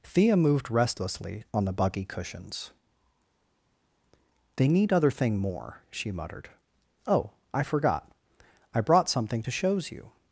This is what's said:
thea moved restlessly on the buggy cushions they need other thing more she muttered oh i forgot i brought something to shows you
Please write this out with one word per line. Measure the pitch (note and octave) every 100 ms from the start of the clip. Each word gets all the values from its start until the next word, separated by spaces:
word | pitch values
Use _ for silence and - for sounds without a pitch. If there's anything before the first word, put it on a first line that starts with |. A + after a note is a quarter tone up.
thea | - - A3
moved | G3 D#3 C#3+ -
restlessly | A2+ A#2+ - F#2 - G2 G2+ -
on | A2
the | G2
buggy | F#2 F#2+ G2
cushions | F#2+ - F2 F2+ F#2 - - _ _ _ _ _ _ _ _ _ _ _ _ _ _ _ _ _ _ -
they | C3+
need | F3 G#3
other | F3+ D3+
thing | - B2 G#2
more | F#2+ E2+ A1+ - _
she | - A2
muttered | F2+ D#2 - - _ _ _ _ _ -
oh | E3+ - _ _
i | -
forgot | C#3 D3 D3 D#2+ - _ _ _ _ _ _
i | A#2
brought | G#2+ F3 F3
something | C3+ G#2+ A#2
to | A2+
shows | - F#3 G3 -
you | C2+ - _ _